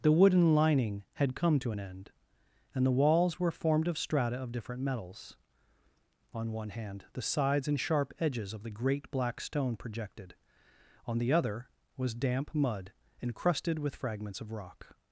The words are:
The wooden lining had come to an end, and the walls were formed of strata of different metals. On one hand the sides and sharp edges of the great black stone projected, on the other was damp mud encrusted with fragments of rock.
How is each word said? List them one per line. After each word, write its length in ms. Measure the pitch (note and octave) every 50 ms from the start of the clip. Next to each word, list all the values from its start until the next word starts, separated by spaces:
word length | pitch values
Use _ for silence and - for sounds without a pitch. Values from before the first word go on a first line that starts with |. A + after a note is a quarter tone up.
| -
The 80 | D3+
wooden 440 | D3+ E3 F#3+ G3 F3+ F3+ F3 E3 D#3
lining 480 | D3+ D#3 D#3 D3+ C3+ A#2+ G#2+ G2+ G2+ - _ _
had 220 | - D3 B2+ C3
come 240 | - F3 E3+ D#3 C3+
to 120 | - A#2+
an 100 | G#2+ G2+
end, 320 | G2 F#2 F#2 F#2+ F#2+ - _ _ _ _ _ _ _ _ _ _ _ _ _
and 120 | C3 B2+
the 60 | C3
walls 460 | B2+ B2+ C#3+ D3+ D#3+ E3+ F3+ F3+ E3
were 140 | - F3 E3+
formed 360 | - - - D#3+ D#3 D#3 D#3+
of 100 | E3+ D#3+
strata 400 | - - - D3+ C#3+ B2 A#2 A#2+
of 140 | C3 C3 A#2+
different 300 | A#2 A#2+ - - B2 B2+
metals. 540 | C3 C#3 C3 A#2 F#2 F2+ F#2 - - - - _ _ _ _ _ _ _ _ _ _ _ _ _ _ _ _ _ _ _ -
On 180 | A2+ A2+ A2+
one 180 | A2 A2 G#2+ G#2+
hand 360 | G2 A#2 A2 G2+ G2 G2 - - _
the 80 | B2+
sides 460 | - - - D#3 C#3 C#3 C#3 D3 C3+
and 120 | D3 D3 C3
sharp 340 | - - E3 D3 C#3+ - - _
edges 340 | E3 D#3 B2+ A#2+ G#2 G2 G#2+
of 100 | G2+ G#2
the 60 |
great 420 | A#2 G#2+ G#2 B2 C3+ C#3 C#3+ - -
black 300 | - C3 B2 A#2+ - -
stone 360 | - - - D3+ C3+ B2+ A#2
projected, 600 | - - A#2+ G#2 A2+ G#2+ G2+ _ - F#2+ F#2 - _ _ _ _ _ _ _ _ _ _ _ _ _ _
on 120 | - A#2
the 140 | A#2 A#2+ A#2+
other 380 | C#3+ E3+ C#3 A2+ G#2 A#2 B2+ _ _ _ _ _ _
was 180 | - B2+ B2 A2
damp 400 | A#2+ C3+ B2+ B2 C3 D3 - -
mud 380 | D3+ C#3+ B2+ G#2+ G2 F2+ - _ _ _ _ _ -
encrusted 580 | - B2 A2+ - - - - - - E3+ E3 D#3+
with 160 | D3 D3 -
fragments 440 | - - A#2+ A2 G#2 G#2 G#2 F#2+ -
of 120 | A#2 G#2
rock. 460 | A2+ G#2+ F#2+ F2 - _ - - - _ _ _